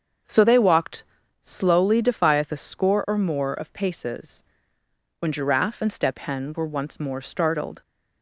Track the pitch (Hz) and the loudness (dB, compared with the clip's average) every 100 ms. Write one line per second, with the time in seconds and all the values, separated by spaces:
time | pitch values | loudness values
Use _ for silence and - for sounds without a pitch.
0 | _ _ _ - 208 247 202 165 - - | _ _ _ 4 6 6 6 4 0 -16
1 | _ _ _ _ - - 185 175 196 226 | _ _ _ _ -18 -2 2 4 4 2
2 | 226 233 165 147 151 147 - - 190 208 | 2 2 2 4 0 -6 -10 -2 0 2
3 | - 208 185 143 135 - - - 196 165 | 0 0 0 0 -2 -4 -10 -6 -6 -4
4 | 120 120 - - _ _ _ _ _ _ | -8 -8 -12 -20 _ _ _ _ _ _
5 | _ _ 165 147 139 131 185 - 214 - | _ _ -4 -2 0 0 0 -2 -6 0
6 | 139 - - 135 135 156 160 147 143 - | -2 -2 -6 -6 -6 -6 -4 -4 -6 -6
7 | 147 131 - - 160 160 131 - _ _ | -6 -6 -8 -2 -2 -2 -6 -12 _ _
8 | _ _ | _ _